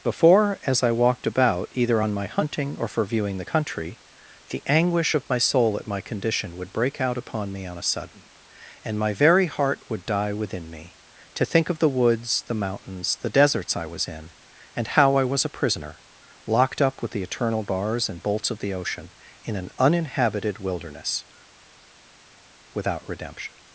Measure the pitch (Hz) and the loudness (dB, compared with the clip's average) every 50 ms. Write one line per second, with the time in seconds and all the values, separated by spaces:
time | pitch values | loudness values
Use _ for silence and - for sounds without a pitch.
0 | _ 123 110 - - 165 180 208 214 202 202 - - 135 131 - - 117 117 117 | _ -2 2 6 8 8 8 8 6 2 -2 -2 0 0 0 2 2 2 4 4
1 | 120 123 127 - - 117 107 - 131 117 92 87 - - - 131 120 113 117 107 | 4 4 4 2 -4 -2 2 4 4 4 2 0 -4 -4 0 0 2 4 4 2
2 | 107 104 104 101 101 92 - - 156 147 - - 139 139 151 - 123 113 - 120 | 2 0 0 -2 -4 -2 -2 -2 -2 -2 -2 -4 -4 -4 -4 -4 -4 -2 0 -2
3 | 107 98 113 110 104 101 98 95 90 - - 156 151 - - - 80 85 110 - | -2 0 0 0 0 0 -2 -4 -4 0 0 0 0 0 -6 -6 -8 -8 -10 -12
4 | - - - - - - - - - - - - - - 143 160 170 180 170 170 | -20 -20 -20 -20 -20 -20 -20 -20 -10 -8 -8 -6 0 2 2 4 4 4 2 0
5 | 160 - - 143 - - 131 123 - - - 131 120 110 101 101 - 113 101 98 | 0 0 -2 -2 -2 -2 -2 0 0 2 2 4 2 2 2 -2 -4 -4 -6 -6
6 | - - 117 101 98 113 107 - - 92 85 90 92 90 - 110 120 139 - - | -4 -6 -6 -4 -2 -2 -2 -2 -6 -6 -8 -8 -10 -6 -2 -2 -2 -2 0 -2
7 | 135 127 123 127 - - - 110 104 98 98 98 95 90 87 85 - - - 87 | -2 -2 -2 -4 -8 -6 -6 -6 -4 -4 -6 -6 -8 -8 -8 -6 -4 -4 -4 -4
8 | 80 80 - - - - - - - - - - - - - - - 120 107 107 | -8 -10 -14 -20 -20 -20 -20 -20 -20 -20 -20 -20 -20 -20 -20 -10 -6 -4 -2 0
9 | 107 107 104 98 143 160 175 190 185 156 - - 143 135 139 - - - 113 95 | 0 0 2 6 6 6 6 6 4 0 0 0 0 0 0 -2 -6 -8 -8 -6
10 | - - 107 101 104 104 104 107 107 95 - 90 82 82 82 80 80 87 - - | -2 -2 0 0 0 0 -2 -2 -4 -4 -4 -8 -8 -8 -12 -12 -14 -16 -20 -20
11 | - - - - - - - - 135 - - 165 160 - 170 - 170 147 135 127 | -20 -20 -20 -20 -20 -16 -2 -2 -2 2 4 2 2 2 0 2 2 2 2 4
12 | 123 120 117 113 120 120 - - - - 117 107 101 95 95 - - - 95 92 | 4 4 4 2 -2 -4 -6 -6 -4 -4 -2 -2 -2 -2 -4 -8 -10 -10 -10 -6
13 | 90 - - - - 117 - 135 143 143 - 107 87 - - 90 82 80 85 85 | -4 -6 -6 -4 -4 2 4 6 6 6 4 -2 -4 -4 -4 -6 -4 -6 -6 -6
14 | - - 82 80 78 82 - - - - - - - - - 120 113 - - 156 | -6 -6 -8 -10 -12 -16 -18 -20 -20 -20 -20 -20 -20 -10 -6 -6 -6 2 4 6
15 | 143 135 139 139 131 123 139 135 - - - - - 123 - 80 76 76 73 - | 6 6 6 4 2 2 0 -2 -2 -4 -4 -2 0 0 0 -2 -6 -10 -12 -16
16 | - - - - - - - - - - 110 117 131 131 - - 143 135 - - | -20 -20 -20 -20 -20 -20 -20 -14 -4 0 4 4 4 2 2 0 0 0 2 -2
17 | - 110 - 107 92 - - - 123 113 113 110 107 104 98 92 98 107 113 120 | -8 -6 -4 -6 -6 -6 -4 -2 -2 0 0 -2 -2 -2 -2 -2 0 -2 -2 -2
18 | - - 92 82 - 107 104 107 - - 113 98 - 101 95 92 90 - - - | -4 -4 -6 -4 -2 -2 -2 0 -2 -4 -4 -4 -4 -4 -4 -4 -4 -6 -8 -8
19 | 80 90 - - - - - - - - 107 98 92 - - - 127 143 170 175 | -12 -16 -18 -20 -20 -20 -20 -12 -8 -4 -4 -4 -6 -8 -2 2 4 4 4 2
20 | 165 135 - 143 127 110 104 104 101 107 95 - 95 95 90 85 85 80 73 71 | -2 -4 -2 0 0 0 0 -2 -4 -4 -4 -2 -4 -4 -4 -4 -6 -10 -14 -10
21 | 71 - - - - - - - - - - - - - - - - - - - | -8 -8 -8 -8 -10 -12 -20 -20 -20 -20 -20 -20 -20 -20 -20 -20 -20 -20 -20 -20
22 | - - - - - - - - - - - - - - - 107 95 98 87 80 | -20 -20 -20 -20 -20 -20 -20 -20 -20 -20 -20 -20 -20 -8 -6 -2 -2 -2 -2 -2
23 | - - 90 - 90 76 73 - - - - - - - | -6 -8 -8 -8 -8 -12 -12 -12 -14 -14 -14 -18 -20 -20